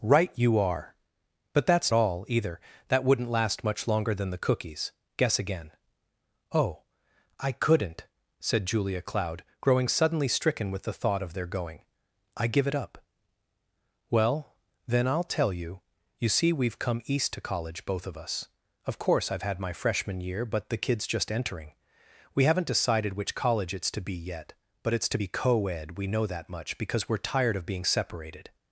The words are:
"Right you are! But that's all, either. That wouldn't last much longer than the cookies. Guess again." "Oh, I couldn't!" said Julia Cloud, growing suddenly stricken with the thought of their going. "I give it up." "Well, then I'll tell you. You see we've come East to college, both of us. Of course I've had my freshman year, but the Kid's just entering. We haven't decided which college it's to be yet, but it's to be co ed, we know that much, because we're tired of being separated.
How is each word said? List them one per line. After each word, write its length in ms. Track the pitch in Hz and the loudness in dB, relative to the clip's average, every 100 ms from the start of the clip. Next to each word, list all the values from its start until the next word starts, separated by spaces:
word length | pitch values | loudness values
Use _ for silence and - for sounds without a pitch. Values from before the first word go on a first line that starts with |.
"Right 300 | 107 147 180 | 8 6 6
you 220 | - 120 110 | 4 4 6
are! 380 | 95 82 - _ _ _ _ _ _ | 4 0 -6 _ _ _ _ _ _
But 140 | 147 - | 2 4
that's 260 | 175 - | 4 4
all, 320 | 117 104 90 104 | 4 4 0 0
either. 320 | 117 101 85 - - _ | 0 0 -6 -14 -20 _
That 160 | 131 | 2
wouldn't 260 | 123 131 120 | 4 4 2
last 340 | 117 110 - | 0 0 0
much 220 | 113 104 - | -2 0 0
longer 280 | 110 107 | 0 0
than 180 | 101 95 | -2 -2
the 60 | 90 | -2
cookies. 540 | - 117 85 76 - _ _ - | 0 0 -2 -8 -10 _ _ 0
Guess 220 | 120 - | 0 0
again." 340 | 95 90 78 _ _ _ _ _ _ _ _ | -2 -6 -8 _ _ _ _ _ _ _ _
"Oh, 300 | 160 107 78 _ _ _ _ _ _ | 0 0 -4 _ _ _ _ _ _
I 120 | 139 | -6
couldn't!" 560 | 127 - 156 92 80 - _ _ _ | -2 4 4 2 -6 -18 _ _ _
said 260 | - 113 92 | 0 0 2
Julia 340 | 113 98 92 | 0 0 -4
Cloud, 440 | - 104 87 82 - _ | -2 -2 -2 -6 -12 _
growing 260 | - 127 123 | 2 2 2
suddenly 400 | - 160 160 135 | 2 2 2 0
stricken 440 | - 160 - 101 | 2 0 0 -4
with 120 | 95 | -2
the 100 | - | -4
thought 280 | - 113 98 | -2 0 0
of 120 | 92 | -2
their 120 | 87 87 | -4 -4
going. 380 | 95 85 80 _ _ _ _ _ - | -4 -4 -10 _ _ _ _ _ -4
"I 120 | 117 | 2
give 180 | 139 135 | 2 2
it 80 | |
up." 240 | 143 101 - _ _ _ _ _ _ _ _ _ _ _ | -2 -6 -14 _ _ _ _ _ _ _ _ _ _ _
"Well, 460 | 117 110 151 - _ _ _ - | 2 4 0 -6 _ _ _ 0
then 180 | 120 127 | 2 2
I'll 180 | 151 | 0
tell 300 | 175 - 117 | -2 0 0
you. 280 | 90 82 92 _ _ _ _ | 0 -6 -8 _ _ _ _
You 120 | 113 | 0
see 220 | - 170 | 2 2
we've 280 | 156 120 - | 2 0 0
come 220 | - 117 - | -2 -2 -2
East 260 | 139 - | -2 -2
to 80 | - | -6
college, 440 | - 92 82 82 - | -4 -4 -4 -8 -4
both 220 | 92 92 | -4 -4
of 100 | 76 | -10
us. 300 | 78 - - _ _ _ - | -8 -8 -10 _ _ _ -8
Of 120 | - | -2
course 320 | - 151 - | 2 2 2
I've 140 | 92 | -4
had 160 | 101 90 | -4 -4
my 120 | 92 | -6
freshman 480 | 87 120 104 - 92 | -2 0 0 -4 -4
year, 260 | 90 92 120 | -4 -4 -2
but 240 | 107 - | -4 -2
the 80 | 113 | -4
Kid's 280 | - 113 - | 0 -2 -2
just 240 | 107 - | -4 -2
entering. 440 | 110 - 85 76 _ _ _ _ - - | -4 -4 -8 -12 _ _ _ _ -20 -6
We 120 | - 139 | 2 4
haven't 220 | 165 160 | 4 2
decided 460 | 120 - 113 104 | 0 2 2 0
which 220 | 95 98 - | -4 -6 -2
college 380 | 123 113 92 | 0 0 -2
it's 180 | 95 - | -4 -6
to 100 | - | -6
be 120 | 92 | -6
yet, 400 | 90 85 82 78 - _ _ | -6 -6 -10 -12 -20 _ _
but 120 | 117 | 0
it's 140 | 113 - | 0 0
to 100 | 104 | -2
be 100 | 101 | -2
co 400 | - 127 117 98 | 0 2 2 0
ed, 300 | 82 78 87 | -4 -6 -6
we 100 | 98 | -2
know 200 | 110 107 | 0 -2
that 220 | 85 - | -4 -8
much, 300 | 87 - - | -10 -8 -8
because 300 | 113 117 - | -2 -2 -2
we're 240 | 113 - | -4 0
tired 240 | 135 123 98 | 0 2 0
of 100 | 87 | -4
being 180 | 90 | -4
separated. 680 | 90 - 98 85 80 78 - _ _ | 0 -2 -2 -8 -12 -14 -20 _ _